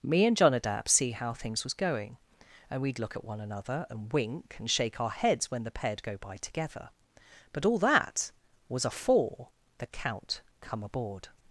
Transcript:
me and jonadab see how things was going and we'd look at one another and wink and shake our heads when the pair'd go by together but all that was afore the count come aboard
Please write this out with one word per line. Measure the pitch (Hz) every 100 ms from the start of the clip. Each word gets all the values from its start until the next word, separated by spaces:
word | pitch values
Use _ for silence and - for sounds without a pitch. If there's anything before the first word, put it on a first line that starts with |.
me | 131 165
and | 226
jonadab | 220 165 123 110 104 -
see | - 127
how | 110 120
things | 117 117 110
was | 127
going | - 185 120 104 120 _ _ - - -
and | 131
we'd | 135 127
look | 110 -
at |
one | 110 107
another | 104 101 - 139 -
and | 117 107
wink | - 113 151 - -
and | 113
shake | - 117 -
our | 117
heads | - 233 143 -
when | 123
the | 113
pair'd | - 123 104
go | - 101
by | 101 92
together | - 160 160 - - _ _ _ - - -
but | 147
all | 185 233
that | 220 294 - - - _ _ _ _
was | 123
afore | 123 - - 254 123 - 127 _ _ _
the | -
count | - 131 104 - - _ _
come | - 110
aboard | 104 135 110 98 - _ -